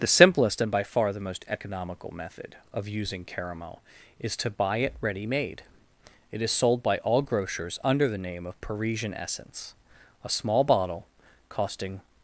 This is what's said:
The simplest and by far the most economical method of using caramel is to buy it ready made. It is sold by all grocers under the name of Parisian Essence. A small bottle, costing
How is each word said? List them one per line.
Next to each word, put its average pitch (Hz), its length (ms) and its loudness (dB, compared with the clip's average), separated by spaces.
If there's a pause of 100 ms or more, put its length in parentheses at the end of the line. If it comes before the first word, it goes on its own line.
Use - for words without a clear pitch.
The 113 60 0
simplest 160 540 8
and 110 100 2
by 101 100 2
far 104 320 2
the 104 60 -6
most 95 280 -6
economical 92 640 -6
method 82 440 -12 (180)
of 104 160 -4
using 101 340 -4
caramel 87 600 -8 (360)
is - 180 -4
to - 120 -2
buy 101 280 0
it 127 240 -2
ready 104 240 -2
made. 127 340 -4 (720)
It 107 80 -8
is 113 100 0
sold 123 320 4
by 101 220 2
all 117 160 4
grocers 95 640 -4
under 139 240 4
the 107 80 -2
name 90 300 -6
of 90 160 -10
Parisian 110 500 -2
Essence. - 640 -10 (520)
A - 40 -6
small 113 340 2
bottle, 95 420 2 (440)
costing 98 500 -4 (240)